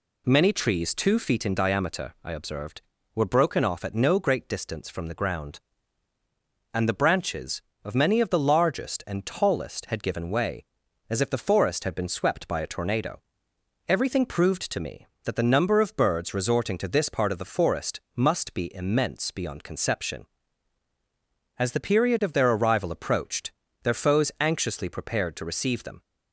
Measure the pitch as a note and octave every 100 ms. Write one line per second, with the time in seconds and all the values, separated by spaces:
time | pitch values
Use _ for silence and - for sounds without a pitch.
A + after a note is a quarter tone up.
0 | _ _ - C#3 F#3 - - F2+ E2+ -
1 | F#3+ A3+ - A#2+ G#2 F#2+ F#2+ G2 F2+ -
2 | C2 _ - D#2 - D2 D#2 - _ _
3 | _ - G#2 B2 C#3+ F3+ A2 F2 F2+ A2
4 | C3+ F#3 D3+ C3 _ G2 - D#2+ - -
5 | E2 E2 G2 F2 D2 - _ _ _ _
6 | _ _ _ _ _ _ _ A2+ A2+ G#2
7 | D3 F#3 - D2+ C2 - _ _ G#2 A#2
8 | D#3 A3+ A3+ E3+ C#3 D3+ E3+ - - -
9 | - G2 - - G3+ C3 B1 - - A2
10 | G2 E2+ E2+ A2 G#2 A#1 _ _ _ _
11 | _ A2+ C3+ C3 - G#3 A2 - F#2+ F2+
12 | F2+ - E3+ - - E2 D#2 - F2 A2
13 | - - _ _ _ _ _ _ - F#3
14 | C4 C4+ B3+ - F3+ F#3 - - D#2 -
15 | _ _ - - A#2+ C3+ F#3 G#3+ G#3+ -
16 | A2 E2+ E2+ G2+ F#2+ A#2+ A#2 F2+ F#2 C3+
17 | - - G#2 F2+ F#2+ - D#3+ E2+ - -
18 | _ - C3+ F3 - - E2 F#2 F#2 A#2
19 | A2 B1+ - - E2+ C#2+ - D#2 - A#2
20 | - B1+ A1+ _ _ _ _ _ _ _
21 | _ _ _ _ _ - B2 C#3+ - G#3
22 | B3 A#3 G3+ C#3+ B2+ A2 A2+ A2 F#2 E2
23 | - A2 - - - _ _ _ A#2+ A#2
24 | D3 D3 D3 - D#3 E3 - - F2+ -
25 | - A#2 F2 - E2 - C3 A#2 - A1
26 | _ _ _